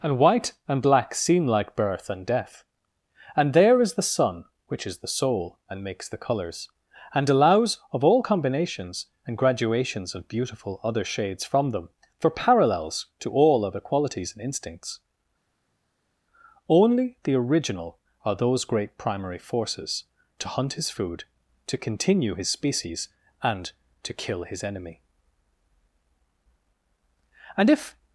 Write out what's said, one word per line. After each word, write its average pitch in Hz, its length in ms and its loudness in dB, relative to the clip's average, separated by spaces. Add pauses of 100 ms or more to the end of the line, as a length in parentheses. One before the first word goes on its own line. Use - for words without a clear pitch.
And 143 160 0
white 190 360 4 (140)
and 139 140 0
black 135 320 4
seem 175 320 2
like 107 300 0
birth 98 340 -4
and 95 160 -8
death 117 380 -4 (720)
and 143 200 2
there 214 260 8
is 226 140 2
the - 80 -2
sun, 95 420 0 (240)
which - 180 -8
is 95 120 -8
the - 100 -12
soul 107 500 -2 (120)
and 98 120 -10
makes 98 280 -10
the - 80 -10
colors, 90 500 -6 (460)
and 139 160 0
allows 170 480 4 (160)
of 127 100 -2
all 220 200 6
combinations 139 840 -2 (180)
and 117 140 -6
graduations 117 760 0
of 90 120 -12
beautiful 107 560 -6
other 113 200 -2
shades 98 420 -4
from 143 240 0
them 92 200 -6 (300)
for 160 120 2
parallels 110 760 2 (140)
to - 100 -8
all 139 340 4
other 95 160 -4
qualities 143 540 -4
and - 100 -14
instincts, 90 540 -10 (1700)
only 240 540 4
the 139 100 0
original 120 640 -2 (260)
are 104 120 0
those 120 320 0
great 107 320 -4
primary 95 400 -6
forces - 680 -6 (320)
to - 120 -10
hunt 135 260 -4
his - 160 -6
food, 87 340 -6 (420)
to - 120 -6
continue 117 560 0
his 92 160 -4
species, - 580 -4 (340)
and 101 300 -4 (300)
to - 100 -12
kill 90 300 -6
his 95 200 -10
enemy. 92 380 -10 (2500)
And 208 140 6
if - 260 0 (180)